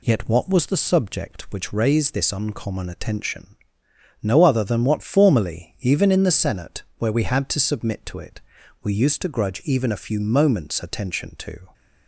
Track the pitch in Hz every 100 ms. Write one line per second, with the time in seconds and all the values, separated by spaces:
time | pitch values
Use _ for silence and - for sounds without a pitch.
0 | - 113 - 117 - 185 - 185 - 170
1 | 110 - 87 - - 98 - 104 123 151
2 | 147 104 - 98 107 104 - 95 90 87
3 | - 107 - - - _ _ _ _ _
4 | _ _ 107 127 175 110 101 117 123 151
5 | - - 202 135 92 82 - _ 123 147
6 | 202 190 190 - 147 98 85 - - _
7 | 113 110 107 127 139 - - 131 113 107
8 | - 90 82 - - _ - _ 107 101
9 | 139 - 175 123 98 92 - 131 123 101
10 | - 107 104 127 151 104 76 - - -
11 | 95 - 85 - - 78 90 _ _ _